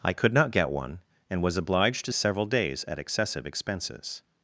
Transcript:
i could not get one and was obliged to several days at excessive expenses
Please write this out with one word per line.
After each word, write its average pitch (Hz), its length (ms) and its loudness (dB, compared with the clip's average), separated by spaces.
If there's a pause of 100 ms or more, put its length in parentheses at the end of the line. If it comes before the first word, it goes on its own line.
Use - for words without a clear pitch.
i 92 100 2
could 113 200 4
not 139 180 4
get 85 180 4
one 71 300 -4 (300)
and 90 140 0
was 87 140 2
obliged 95 480 2
to 127 80 -4
several 104 360 0
days 98 400 0
at 73 140 -6
excessive 73 460 -4
expenses - 760 -8 (220)